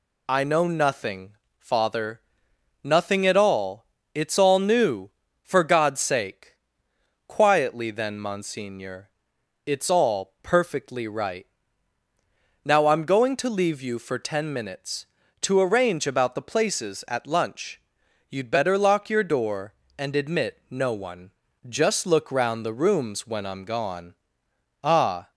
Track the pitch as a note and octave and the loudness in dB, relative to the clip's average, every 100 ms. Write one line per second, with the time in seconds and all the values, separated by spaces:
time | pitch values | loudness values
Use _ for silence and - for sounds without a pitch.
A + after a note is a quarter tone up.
0 | _ _ - C3+ C#3+ D#3 F3 D#3+ C#3+ - | _ _ -2 -2 2 2 2 2 0 0
1 | A2+ F#2+ F#2+ _ _ _ - A#2+ A2 A2+ | -8 -8 -14 _ _ _ -2 0 0 -2
2 | A2 A2+ _ _ _ _ _ _ C#3 D#3+ | -6 -10 _ _ _ _ _ _ 2 2
3 | - G3 F#3+ F#3 G#3 B2+ G2 G#2 _ _ | 2 0 4 4 4 2 -2 -10 _ _
4 | _ D3+ D#3 - F#3+ F#3+ G3 A#3 G#3 G#2 | _ -8 -2 4 4 4 2 2 2 0
5 | F#2+ _ _ _ _ F#3 D#3 E3+ D3 C#3 | -10 _ _ _ _ 0 4 4 4 0
6 | - C3 G2 - - _ _ _ _ _ | -2 0 -2 -10 -20 _ _ _ _ _
7 | _ _ _ - G#3 F#3+ B2+ A#2+ A2+ G#2+ | _ _ _ 4 6 6 2 -2 -6 -4
8 | G#2+ G#2 G#2 G2+ G2+ - G2+ F#2+ F#2+ F#2 | -6 -6 -8 -8 -10 -12 -12 -12 -12 -14
9 | G2+ _ _ _ _ _ - C#3+ - F3+ | -18 _ _ _ _ _ -6 -4 0 2
10 | C3+ G2+ F#2+ _ - F3 F3 C#3 - B2 | 2 0 -6 _ 0 0 0 -6 -8 -8
11 | A2 G#2+ G2+ F2+ - _ _ _ _ _ | -8 -4 -6 -6 -14 _ _ _ _ _
12 | _ _ _ _ _ _ C#3+ D3+ D3+ D#3 | _ _ _ _ _ _ 2 4 6 2
13 | D#3 G3+ B3+ C4 B3+ G3+ F3 C#3+ C3 A#2 | 4 4 4 0 -4 0 -2 -2 -8 -8
14 | - B2+ - D#3 D#3 C3+ G#2 F2+ - - | -6 -8 -4 -6 -4 -6 -8 -12 -10 -12
15 | - _ _ _ - F#3+ F#3 A#3 B3+ E3 | -12 _ _ _ 2 2 4 4 2 0
16 | C#3+ C3 B2+ - - A3+ A3 - G#2+ G2 | -2 0 0 -2 -4 -2 0 -2 -6 -10
17 | - A#2+ C3+ E3+ A#2+ - - - _ _ | -8 -8 -2 -2 -2 -6 -14 -16 _ _
18 | _ _ _ C3+ B2 C3+ D#3 G3 G3+ G3+ | _ _ _ -10 -2 0 2 2 2 2
19 | G3+ G#3+ F#3 C#3+ A2 G2+ G2+ _ _ - | 0 -2 0 -2 -2 -6 -10 _ _ -10
20 | C#3+ C#3+ C#3+ E3+ A2+ _ _ C3 C3 G#2+ | -4 -2 -2 -2 -2 _ _ -4 -4 -4
21 | F#2 F2+ F#2 _ _ _ B2 A2+ E3 - | -8 -12 -18 _ _ _ -12 0 0 0
22 | F#3+ D#3+ D#3 C3+ A#2+ A2+ A2 A2+ F3 F#3+ | 2 2 2 -2 0 -2 -6 -2 0 0
23 | A#2 G2+ - A2 G2 F#2+ F#2+ A#2 G#2 F2 | -2 -8 -6 -6 -6 -10 -6 -6 -4 -8
24 | F2 _ _ _ _ _ _ _ D3 E3 | -12 _ _ _ _ _ _ _ 2 2
25 | A#2+ F2 - | 2 -2 -12